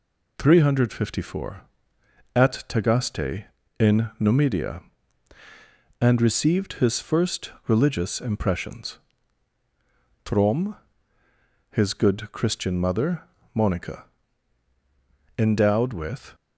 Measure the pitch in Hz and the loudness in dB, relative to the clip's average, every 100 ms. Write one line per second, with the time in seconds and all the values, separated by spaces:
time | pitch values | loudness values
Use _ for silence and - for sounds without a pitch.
0 | _ _ _ - 135 170 147 139 120 - | _ _ _ -2 4 6 6 2 -2 -2
1 | 110 - - 90 58 95 _ _ _ _ | -6 -4 -6 -8 -8 -12 _ _ _ _
2 | _ _ _ 123 131 - - 117 107 120 | _ _ _ 2 2 2 -4 -2 2 0
3 | - - 69 95 - _ _ _ 110 107 | -2 -6 -6 -6 -10 _ _ _ 4 4
4 | 113 - 107 127 143 95 55 80 - _ | 0 -2 0 2 0 -2 -4 -8 -16 _
5 | _ _ _ - - - - _ _ _ | _ _ _ -20 -20 -20 -20 _ _ _
6 | 123 120 117 - 151 180 190 - 120 - | 2 4 2 2 0 0 -4 -2 -2 -2
7 | - 156 180 - - - - 110 143 135 | -2 -2 -2 -6 -14 -14 0 2 2 0
8 | 87 - 117 104 101 87 - - - - | -6 -6 -6 -2 -2 -2 -6 -12 -16 -18
9 | _ _ _ _ _ _ _ _ _ _ | _ _ _ _ _ _ _ _ _ _
10 | _ _ - 104 104 131 202 202 _ _ | _ _ -4 2 2 0 -4 -10 _ _
11 | _ _ _ _ _ _ _ - 101 - | _ _ _ _ _ _ _ -2 0 2
12 | 107 98 - - 113 - 98 90 90 92 | 0 0 -10 -4 -4 -2 -4 -2 -2 -2
13 | 151 175 _ _ _ 110 107 87 - - | -2 -4 _ _ _ -2 0 -2 -8 -16
14 | - _ _ _ _ _ _ _ _ _ | -18 _ _ _ _ _ _ _ _ _
15 | _ _ _ - 110 107 104 104 127 98 | _ _ _ -2 0 4 4 2 -2 -4
16 | 78 131 - - _ | -8 -10 -16 -20 _